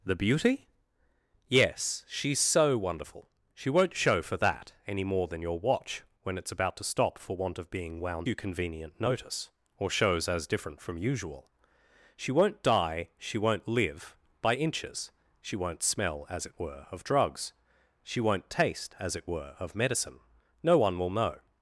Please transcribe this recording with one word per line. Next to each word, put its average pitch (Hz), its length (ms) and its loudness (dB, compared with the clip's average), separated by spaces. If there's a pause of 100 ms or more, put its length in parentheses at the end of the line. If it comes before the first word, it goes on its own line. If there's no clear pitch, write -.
"The 92 120 0
beauty?" 147 520 2 (800)
"Yes, - 600 2
she's - 320 -2
so 151 360 4
wonderful. 87 540 -6 (240)
She - 160 -4
won't 175 260 4
show 98 280 2
for - 140 -4
that, - 360 0 (140)
any 98 160 -2
more 95 240 0
than 82 160 -6
your 85 160 -2
watch, 113 420 -2 (220)
when 92 160 -4
it's - 120 -10
about 92 260 -2
to 101 60 -12
stop - 360 0
for - 180 -6
want 92 220 -4
of 85 100 -12
being 82 300 -8
wound 85 280 -4
you 113 100 -2
convenient 82 640 -6
notice - 500 -4 (280)
or 98 100 -2
shows 87 400 2
as 85 180 -2
different 82 360 -6
from 85 160 -8
usual. 90 500 -4 (720)
She - 140 -4
won't 190 300 4
die, 85 540 4
she - 220 -6
won't 104 280 2
live, 107 520 -2 (240)
by 117 140 4
inches. - 540 -4 (300)
She - 160 -8
won't 87 260 -4
smell, 78 460 -2
as 87 160 -6
it - 160 -16
were, 73 300 -8
of 92 140 -12
drugs. 120 500 0 (500)
She - 160 -4
won't 107 300 0
taste, - 500 -2
as 92 160 -4
it 82 100 -10
were, 76 320 -6
of 90 160 -8
medicine. 113 460 -2 (420)
No 165 160 6
one 95 200 4
will 90 120 0
know." 101 300 0 (220)